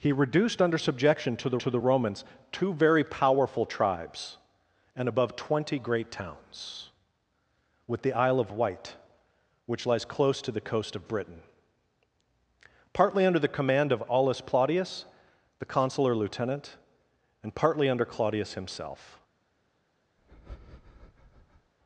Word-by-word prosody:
He 145 - +3
reduced 165 - +3
under 165 -3 +2
subjection 150 -4 +2
to 120 +4 -3
the 125 -1 -1
to 125 +3 -2
the 125 -2 0
Romans 125 -5 +1 0.3
two 185 +2 -2
very 160 0 +5
powerful 135 -2 +2
tribes, - - -3 0.6
and 125 -1 -3
above 120 +1 0
twenty 150 +3 -2
great 115 -1 -3
towns, 85 -9 -12 1.0
with 120 +2 -5
the 135 - +1
Isle 130 +1 +3
of 110 -5 -1
Wight, 115 +3 -3 0.7
which 120 0 -5
lies 120 -3 +1
close 140 -2 0
to 130 -1 -5
the 105 - -4
coast 110 -2 -4
of - - -11
Britain; 85 -1 -6 1.5
partly 190 +1 +4
under 175 -3 +4
the 145 - +2
command 140 0 +1
of 120 - 0
Aulus 130 +1 +2
Plautius, 150 +8 0 0.5
the - - -10
consular 130 -1 +1
lieutenant, 120 +6 -4 0.7
and 110 - -11
partly 150 -3 +2
under 120 -2 +1
Claudius 105 -2 -3
himself. 95 -1 -11
130 Hz, 125 wpm, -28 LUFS, 120-150 Hz, 1.5 s, very